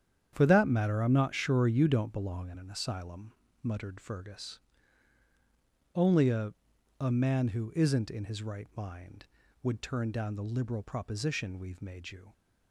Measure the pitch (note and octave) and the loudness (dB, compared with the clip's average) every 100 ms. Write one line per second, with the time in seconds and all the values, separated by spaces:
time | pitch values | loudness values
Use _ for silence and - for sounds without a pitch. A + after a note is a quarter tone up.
0 | _ _ _ - C#3+ G3 G#3 A2+ G#2+ G#2+ | _ _ _ 2 6 8 6 2 2 2
1 | A#2 C3+ C3+ - - B2+ B2 A#2 D#3 B2+ | 4 4 2 -2 0 4 4 4 4 4
2 | G#2+ G#2+ G2 F2+ F2+ F2+ F#2 G#2 - F#2 | 0 -4 -4 -6 -8 -12 -12 -8 -6 -6
3 | F2 F2 G#2+ _ _ _ A#2+ G#2 G2+ F#2+ | -8 -12 -16 _ _ _ -4 -4 -6 -12
4 | - G2 G2 G2 - - _ _ _ _ | -10 -10 -10 -14 -16 -16 _ _ _ _
5 | _ _ _ _ _ _ _ _ _ F3 | _ _ _ _ _ _ _ _ _ 2
6 | F#3 F3 C3 A2+ G#2+ - _ _ _ _ | 6 6 6 2 -2 -8 _ _ _ _
7 | C3+ A#2+ C3 C3 B2+ A2 A2+ E3 D#3 C3+ | 0 2 2 2 0 -2 -4 2 2 2
8 | G#2+ A2+ G2+ G#2 G#2+ G2+ G#2+ - G2 F2 | 0 -6 -6 -6 -6 -8 -10 -10 -8 -10
9 | F2+ G#2 - _ _ _ B2+ A2+ - B2+ | -16 -20 -20 _ _ _ -4 -2 -4 -2
10 | A2+ A2 G#2+ G#2 G#2 A#2+ A#2+ A2+ - A#2 | -2 -2 -4 -4 -4 -2 -2 -4 -6 -8
11 | - G#2 D3 - G2 F#2 F#2 F2+ G2 F2+ | -6 -4 -2 -4 -6 -8 -10 -10 -12 -12
12 | F2+ F#2 F#2+ _ _ _ _ | -14 -16 -20 _ _ _ _